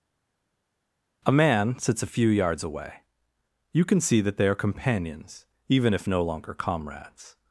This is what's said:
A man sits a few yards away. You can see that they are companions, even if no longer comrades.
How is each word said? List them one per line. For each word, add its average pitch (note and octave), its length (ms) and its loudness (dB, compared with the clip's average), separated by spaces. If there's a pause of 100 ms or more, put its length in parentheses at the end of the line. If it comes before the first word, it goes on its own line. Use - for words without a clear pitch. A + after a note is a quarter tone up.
(1300)
A C3 60 4
man B2+ 460 4
sits - 240 -2
a G#2 40 -4
few A#2 220 0
yards F2+ 360 0
away. D2 320 -10 (760)
You F3 140 2
can F#3 160 2
see A2+ 180 2
that G2+ 160 -2
they G2+ 100 2
are G2+ 220 0
companions, F2 800 -6 (240)
even A#2+ 240 4
if F#2 160 -2
no F2+ 160 2
longer D#2+ 280 -6
comrades. D2+ 840 -8 (140)